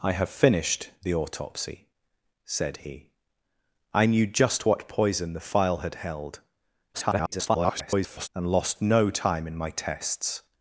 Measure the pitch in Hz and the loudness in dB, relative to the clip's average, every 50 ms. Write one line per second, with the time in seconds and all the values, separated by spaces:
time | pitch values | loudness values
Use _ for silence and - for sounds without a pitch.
0 | - 95 90 90 95 - - - - 135 107 82 78 - - - - - _ _ | 0 -2 0 0 -2 -4 4 4 6 6 6 4 0 -2 -4 -4 -6 -16 _ _
1 | - 92 87 82 76 76 - - 76 - - - - - 78 - _ _ _ _ | -4 -2 0 0 0 -2 -6 -10 -10 -10 -8 -10 -10 -10 -12 -16 _ _ _ _
2 | _ _ _ _ _ _ _ _ _ - - - 82 73 69 - - 73 69 73 | _ _ _ _ _ _ _ _ _ -8 -4 -4 -4 -4 -4 -8 -12 -12 -14 -14
3 | - _ _ _ _ _ _ _ _ _ _ _ _ _ _ _ _ _ - 104 | -18 _ _ _ _ _ _ _ _ _ _ _ _ _ _ _ _ _ 2 4
4 | 110 113 113 110 113 101 104 - 135 120 - - - 110 104 - - - - - | 4 4 4 4 2 2 4 2 2 2 2 0 2 2 2 2 -2 -6 0 2
5 | 107 104 95 98 90 82 82 82 - - - 104 95 92 90 78 73 85 - - | 2 2 2 -2 -4 -6 -8 -10 -10 0 2 2 2 2 0 -2 -4 -8 -8 -6
6 | - 87 78 76 73 71 - - _ _ _ _ _ _ _ _ _ _ _ - | -8 -8 -6 -6 -8 -10 -12 -16 _ _ _ _ _ _ _ _ _ _ _ -4
7 | - - - 104 82 - - 92 - - 110 85 87 92 - - - - - 98 | -2 0 2 2 0 -2 -4 -6 0 0 2 2 2 0 0 -2 -4 0 2 0
8 | 92 - - - - - _ 95 87 87 92 90 - - - - 107 104 113 113 | 0 0 -6 -10 -12 -8 _ -4 0 2 2 2 2 0 -4 -2 2 4 6 6
9 | 107 101 - - - 101 85 80 80 80 80 82 80 80 - - - - 76 - | 4 4 0 0 0 0 0 0 -4 -6 -6 -6 -6 -6 -6 -6 -6 -6 -6 -6
10 | - - - - - - - - _ _ _ _ | -6 -8 -8 -6 -6 -8 -8 -10 _ _ _ _